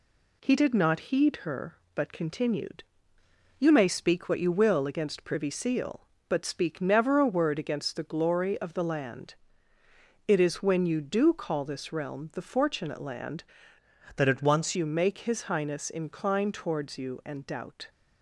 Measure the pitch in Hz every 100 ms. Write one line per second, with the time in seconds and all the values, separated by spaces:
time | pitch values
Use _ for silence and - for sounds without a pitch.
0 | _ _ _ _ - 262 294 233 160 160
1 | - 170 294 - 165 127 165 _ _ -
2 | 147 - 160 - 247 185 - - - _
3 | _ _ _ _ _ _ 285 294 185 -
4 | - 180 - 165 175 175 220 160 139 156
5 | 151 - - 170 147 - 247 247 135 -
6 | _ _ _ 170 - - 170 - 185 214
7 | 247 285 277 180 160 147 151 147 - -
8 | 156 156 165 175 185 202 175 180 170 156
9 | 127 - - - _ _ _ _ _ _
10 | _ _ - 196 180 - 196 180 175 156
11 | 139 208 311 320 - 151 139 135 - 160
12 | 135 131 156 - - 254 294 - 156 -
13 | 143 120 131 147 - - - _ _ _
14 | - - 135 127 143 151 156 190 156 160
15 | 185 - - 226 - 170 147 143 - 165
16 | 156 - 196 196 208 - 175 151 143 -
17 | 131 127 - 143 139 139 120 - - _
18 | _ _